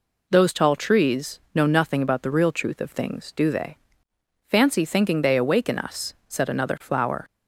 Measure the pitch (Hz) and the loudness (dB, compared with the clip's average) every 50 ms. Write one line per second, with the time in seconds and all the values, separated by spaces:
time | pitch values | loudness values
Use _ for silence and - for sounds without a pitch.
0 | _ _ _ _ _ _ 180 180 185 170 - - 160 151 147 - - - 214 220 | _ _ _ _ _ _ 4 4 4 4 2 2 2 2 2 0 0 2 2 4
1 | 156 135 120 131 147 - - - _ _ _ 165 151 151 151 160 160 - - 139 | 4 2 0 -2 -6 -10 -14 -16 _ _ _ 0 2 4 4 2 2 0 -2 -2
2 | 135 135 131 127 - 135 143 156 170 165 - - - - - - - - - - | 0 0 -2 -2 -2 -2 0 2 0 0 0 -2 -6 -6 -6 -6 -8 -8 -6 -6
3 | - - - - - - _ - 151 156 131 - - - 151 _ _ _ _ _ | -6 -6 -8 -10 -12 -12 _ -2 0 0 0 -2 -6 -8 -14 _ _ _ _ _
4 | _ _ _ _ _ _ _ _ _ _ - 208 262 285 - 185 160 - - 196 | _ _ _ _ _ _ _ _ _ _ 2 2 2 2 2 -2 -2 0 0 0
5 | 208 196 165 156 147 139 135 127 123 135 165 240 240 - - - - - - - | 0 2 0 0 2 2 2 2 2 2 0 0 0 -2 -6 -6 -8 -10 -10 -10
6 | - - - _ _ _ - - 135 143 135 135 131 131 - - - - 139 127 | -12 -12 -12 _ _ _ -4 -4 -4 -2 -2 -4 -4 -4 -6 -8 -6 -6 -4 -2
7 | 120 127 139 135 - _ _ _ _ | -2 -2 -4 -8 -10 _ _ _ _